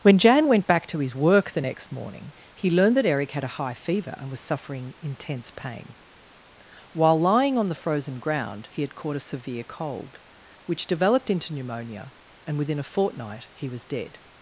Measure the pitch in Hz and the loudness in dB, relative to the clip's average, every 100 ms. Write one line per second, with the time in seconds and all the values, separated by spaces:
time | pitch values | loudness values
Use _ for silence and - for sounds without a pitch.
0 | 202 196 226 277 311 220 185 170 - 156 | 8 8 8 6 6 4 4 0 0 -4
1 | 131 123 156 202 - 165 131 - - 127 | -4 2 4 4 2 -4 -4 -8 -10 -8
2 | 113 - - - - - 190 170 202 247 | -10 -12 -16 -18 -20 -4 2 4 6 4
3 | 220 139 143 147 131 - 135 120 - 196 | 4 2 0 -4 -6 -4 -6 -4 -2 -2
4 | 180 - 135 131 - 143 - 135 127 - | -4 -10 -10 -10 -4 -4 -4 -10 -10 -10
5 | 151 135 - 135 - - 135 117 - - | -10 -8 -8 -8 -10 -12 -12 -12 -16 -20
6 | - - - - - - - - - 160 | -20 -20 -20 -20 -20 -20 -20 -20 -12 2
7 | 160 160 175 220 277 254 202 160 170 151 | 4 6 4 4 4 2 0 -2 -2 -2
8 | 139 127 151 151 110 104 110 - 143 - | -4 -6 -4 -4 -4 -8 -10 -6 -6 -6
9 | 156 147 - 135 127 120 120 - 156 123 | -6 -6 -6 -8 -8 -8 -10 -8 -8 -8
10 | - - - - - - - 165 - 170 | -10 -18 -20 -20 -20 -16 -6 -6 -2 2
11 | 185 254 - 180 - 147 127 117 117 104 | 4 4 2 -2 -2 -8 -6 -8 -8 -12
12 | 131 - - - - 147 147 147 139 - | -14 -18 -20 -14 -6 -2 -2 -2 -2 -2
13 | 196 147 110 110 - - 139 120 - 131 | -2 -2 -10 -12 -16 -10 -10 -10 -8 -8
14 | 90 - - - | -8 -14 -20 -20